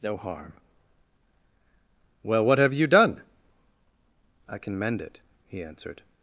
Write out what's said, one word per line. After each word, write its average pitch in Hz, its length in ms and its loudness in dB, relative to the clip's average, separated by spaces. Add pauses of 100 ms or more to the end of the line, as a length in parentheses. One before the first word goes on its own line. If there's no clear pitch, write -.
No 104 160 -6
harm.' 80 360 -10 (1700)
'Well, 110 220 2
what 131 120 6
have 139 160 4
you 151 140 0
done?' 180 340 4 (1300)
'I 101 100 -14
can 101 220 -8
mend 107 220 -2
it,' - 200 -16 (260)
he 92 160 -12
answered. 80 380 -14 (220)